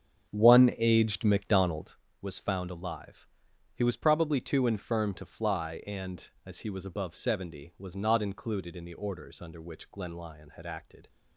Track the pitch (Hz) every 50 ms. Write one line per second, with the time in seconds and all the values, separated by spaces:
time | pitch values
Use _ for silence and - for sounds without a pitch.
0 | _ _ _ _ _ _ - 104 107 117 120 127 127 123 90 - 113 117 113 113
1 | 113 110 - - - 107 101 98 - _ 104 95 92 87 80 78 80 - - _
2 | _ _ _ _ - 98 - - - - 98 92 90 87 90 85 90 90 82 76
3 | - - - - - _ _ _ _ _ _ _ _ _ _ - 120 120 117 -
4 | - 156 156 160 160 147 151 131 - - - 139 127 120 113 101 - - 120 110
5 | 107 104 95 - 95 - - - 113 107 98 87 82 80 82 82 - 104 104 95
6 | 95 92 90 85 - - _ _ _ 95 90 - - 107 95 95 87 95 85 104
7 | 95 85 - - - 123 110 90 92 85 78 71 73 - _ - 98 92 87 98
8 | 101 110 113 113 107 101 92 - - 117 107 98 85 87 80 90 85 87 85 -
9 | 101 101 92 78 73 69 - - 87 82 82 82 80 85 80 - - _ - 98
10 | 92 85 85 85 85 82 76 78 76 73 - - 82 85 82 82 - _ - 73
11 | 80 _ _ _ _ _ _